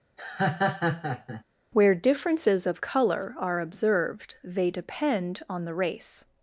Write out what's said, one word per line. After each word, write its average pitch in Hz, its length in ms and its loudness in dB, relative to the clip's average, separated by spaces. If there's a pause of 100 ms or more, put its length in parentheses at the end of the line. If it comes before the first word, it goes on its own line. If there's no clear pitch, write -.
(1700)
Where 202 220 8
differences 254 720 2
of 175 160 -4
colour 233 580 0
are 175 220 -2
observed, 175 840 0
they 180 280 0
depend 185 800 -2
on 175 160 -4
the 165 80 -6
race. - 500 -4 (180)